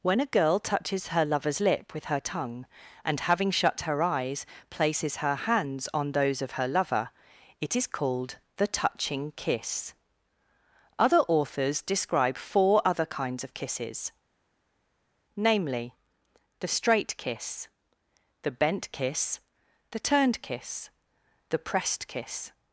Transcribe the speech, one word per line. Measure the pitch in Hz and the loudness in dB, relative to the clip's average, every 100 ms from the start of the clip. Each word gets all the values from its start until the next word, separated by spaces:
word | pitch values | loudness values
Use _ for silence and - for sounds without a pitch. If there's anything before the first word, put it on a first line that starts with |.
When | 180 202 | 4 2
a | 285 | 4
girl | 208 156 190 | 4 4 2
touches | - 202 - 190 - | 2 -2 0 -6 0
her | 165 | 2
lover's | 151 147 151 143 | 2 2 0 2
lip | 202 156 - | 2 2 -2
with | 156 | -10
her | - 143 | -2 -2
tongue, | - - 127 120 127 - - - | -2 -4 -4 -8 -12 -20 -20 -8
and | - 147 - | -4 -2 2
having | 175 196 | 2 2
shut | - 175 - | 4 2 2
her | - 147 | -2 0
eyes, | 175 143 127 139 - - - | 2 0 -2 -6 -10 -20 -16
places | - 156 156 151 - | 0 0 2 -2 -2
her | 147 | -2
hands | 139 - 233 143 135 - | 0 2 0 0 -6 -4
on | 147 143 | -2 0
those | 143 139 135 | 2 2 2
of | 135 - | -4 -2
her | 127 | 0
lover, | 165 185 113 117 _ _ - - _ | 0 2 0 -2 _ _ -20 -20 _
it | 151 247 | -2 -2
is | 240 | -2
called | - 139 127 127 - _ - | -2 0 0 -4 -10 _ -2
the | 202 | -2
"touching | - - - - 139 147 | 2 0 0 -6 -4 -6
kiss." | - - 117 - - - - _ _ _ _ _ _ _ _ _ - | -4 -2 -2 -2 -8 -10 -18 _ _ _ _ _ _ _ _ _ 0
Other | 127 339 269 | 4 4 4
authors | 160 143 - 135 147 | 2 2 0 0 -2
describe | - 190 - 156 127 131 | -2 -4 0 2 2 0
four | - 202 190 208 185 | 0 4 6 4 4
other | 170 160 | 0 -2
kinds | - 127 127 | -4 -4 -6
of | 131 | -8
kisses, | - 135 - 117 113 - _ _ _ _ _ _ _ _ _ _ _ _ - | -8 -8 -6 -8 -8 -12 _ _ _ _ _ _ _ _ _ _ _ _ 0
namely: | 220 214 156 120 120 _ _ _ _ _ _ _ | 2 2 2 -2 -4 _ _ _ _ _ _ _
The | 180 | -4
straight | - - 220 - - | 0 2 2 2 -6
kiss. | 135 113 - - - _ _ _ _ _ _ _ | -6 -6 -8 -12 -14 _ _ _ _ _ _ _
The | 147 | -8
bent | 123 151 196 - | 0 0 0 -6
kiss. | - 131 156 - - _ _ _ _ _ | -4 -2 -2 -6 -8 _ _ _ _ _
The | 220 | -6
turned | - 285 269 226 | 2 4 4 2
kiss. | - 127 - - - _ _ _ _ _ _ | -6 -8 -8 -14 -14 _ _ _ _ _ _
The | 160 | -4
pressed | - 190 - - - | 0 -2 0 -6 -6
kiss. | 131 - - - _ _ | -8 -8 -12 -12 _ _